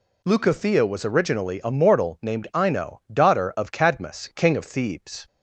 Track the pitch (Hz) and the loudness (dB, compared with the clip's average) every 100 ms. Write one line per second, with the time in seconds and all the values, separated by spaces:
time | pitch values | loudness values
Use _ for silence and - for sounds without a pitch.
0 | _ _ 180 220 185 - 202 185 107 98 | _ _ 0 2 2 0 0 2 2 -2
1 | 110 131 180 113 92 95 117 135 180 170 | 0 0 0 -4 -4 -6 -4 2 4 4
2 | 85 80 110 113 107 156 190 113 73 - | 0 -4 -6 -6 -4 -2 -2 -2 -6 -12
3 | _ 110 170 139 92 - 104 - 160 147 | _ 2 4 4 -2 -4 -6 2 0 2
4 | 82 - - - 170 131 - 135 120 80 | -12 -12 -16 0 2 2 -4 -4 -4 -6
5 | - - - _ | -12 -18 -18 _